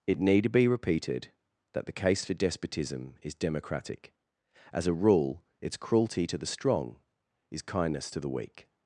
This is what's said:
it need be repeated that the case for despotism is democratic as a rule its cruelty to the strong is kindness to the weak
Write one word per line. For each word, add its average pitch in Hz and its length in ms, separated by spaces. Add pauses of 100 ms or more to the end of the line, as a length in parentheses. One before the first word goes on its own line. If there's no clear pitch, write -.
it 90 120
need 98 320
be 123 160
repeated 80 600 (440)
that - 120
the - 60
case 95 340
for - 80
despotism 69 880
is 73 120
democratic - 800 (580)
as 87 160
a 87 60
rule 85 500 (180)
its - 140
cruelty 110 500
to 82 120
the - 80
strong 78 500 (540)
is 80 120
kindness 80 480
to 80 100
the 71 80
weak - 400 (160)